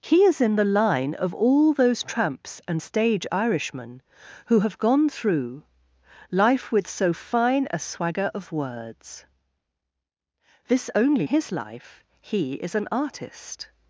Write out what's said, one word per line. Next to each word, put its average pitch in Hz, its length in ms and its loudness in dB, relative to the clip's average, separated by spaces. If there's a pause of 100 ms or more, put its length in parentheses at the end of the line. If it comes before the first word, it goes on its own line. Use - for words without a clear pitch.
He 349 220 4
is 370 180 4
in 220 140 4
the 208 100 4
line 196 480 2
of 180 200 -4
all 285 400 4
those 247 300 2
tramps - 640 -4
and 165 140 -2
stage 220 520 -2
Irishmen 143 680 -4 (460)
who 226 140 4
have 202 180 -2
gone 277 300 2
through! 143 540 -4 (680)
life 220 400 2
with 202 160 2
so 180 260 0
fine 247 580 0
a 160 80 -4
swagger 175 560 -4
of 190 180 -10
words. 120 720 -8 (1400)
This - 280 0
only 233 320 2
his 285 280 0
life 120 540 -10 (160)
he 147 340 -4
is - 180 -8
an 208 180 -4
artist. - 800 -8 (200)